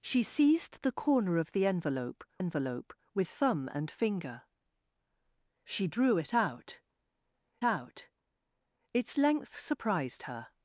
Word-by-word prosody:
She 250 -2 +2
seized 300 +7 +3
the 265 - +2
corner 240 - +2
of 165 0 0
the 195 0 +3
envelope 145 -10 -2
envelope 145 -9 -3 0.2
with 190 -4 0
thumb 235 - +1
and 150 +1 -3
finger. 175 - -3 1.2
She 190 - -1
drew 245 +6 +4
it 165 +3 -2
out 235 -1 0 0.8
out. - - -1 0.8
Its 240 +4 0
length 295 +1 +2
surprised 195 - -2
her. - - -8
195 Hz, 120 wpm, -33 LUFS, 155-260 Hz, 1.2 s, drew